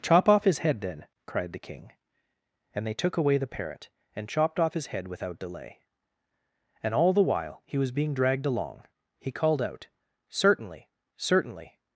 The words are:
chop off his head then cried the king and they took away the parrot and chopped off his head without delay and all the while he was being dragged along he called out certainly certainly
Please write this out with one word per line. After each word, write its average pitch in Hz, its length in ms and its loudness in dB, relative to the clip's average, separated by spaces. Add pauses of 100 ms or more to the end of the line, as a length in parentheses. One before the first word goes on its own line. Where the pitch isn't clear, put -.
chop 170 240 6
off 208 180 6
his 165 120 4
head - 240 0
then 85 240 -8 (220)
cried 90 260 -4
the - 60 -10
king 78 340 -14 (800)
and 110 140 -4
they 110 80 -2
took - 220 0
away 143 200 4
the 135 80 0
parrot - 440 -10 (260)
and 107 120 -6
chopped 156 320 0
off 165 140 2
his 160 140 -6
head 92 200 -6
without 90 300 -8
delay 87 440 -12 (1000)
and 110 140 -2
all 170 180 4
the 196 80 4
while 90 440 0
he - 120 -4
was 135 140 0
being 147 240 -2
dragged 131 320 2
along 87 360 -4 (360)
he 135 120 -6
called 156 300 0
out 82 280 -8 (380)
certainly 107 640 0 (280)
certainly 110 600 -2 (180)